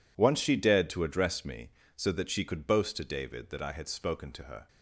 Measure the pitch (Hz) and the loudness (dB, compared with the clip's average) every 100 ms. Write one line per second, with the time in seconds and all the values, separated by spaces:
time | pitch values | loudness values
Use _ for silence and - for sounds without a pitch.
0 | _ - 117 151 - 127 110 101 85 90 | _ 4 4 4 2 4 6 6 4 -2
1 | 80 87 90 - 73 58 58 _ _ - | -2 2 0 -2 -8 -12 -14 _ _ -4
2 | 101 87 87 - 95 85 71 107 98 - | -2 -2 -2 -4 -4 -6 2 2 2 -6
3 | 76 69 64 60 58 71 71 73 76 - | -6 -6 -6 -10 -10 -8 -8 -8 -10 -6
4 | 87 80 71 - 65 57 - _ | -4 -4 -6 -12 -14 -14 -16 _